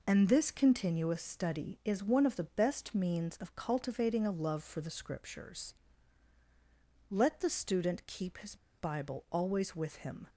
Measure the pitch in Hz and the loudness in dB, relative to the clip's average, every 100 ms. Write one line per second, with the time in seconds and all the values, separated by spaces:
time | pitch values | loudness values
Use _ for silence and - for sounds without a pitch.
0 | - 202 196 269 - - 269 247 180 165 | 4 6 8 6 4 4 6 6 2 0
1 | 165 165 - - 170 160 151 - - 196 | 0 -2 -6 -4 -2 -2 -6 -6 -4 -2
2 | 202 254 285 - 160 - 233 - - 202 | 2 4 4 2 -4 2 2 2 -4 -2
3 | 180 170 165 - 185 - - 247 247 226 | 0 0 -4 -6 -12 -8 -2 -2 -2 -2
4 | 233 220 214 175 156 156 - - 156 - | 0 0 -2 -2 -2 -2 -6 -8 -8 -12
5 | - 139 - - - 175 - _ _ _ | -10 -10 -10 -14 -14 -14 -14 _ _ _
6 | _ _ _ _ _ _ _ _ _ _ | _ _ _ _ _ _ _ _ _ _
7 | _ 196 - - 349 - - 185 175 240 | _ 4 4 4 -2 -2 0 0 0 -4
8 | - - 180 - 208 - _ _ 165 147 | -10 -8 -8 -8 -16 -18 _ _ -4 -4
9 | 139 135 _ 175 185 196 190 165 156 - | -4 -8 _ -2 0 0 -2 -4 -6 -6
10 | 143 - - | -10 -10 -14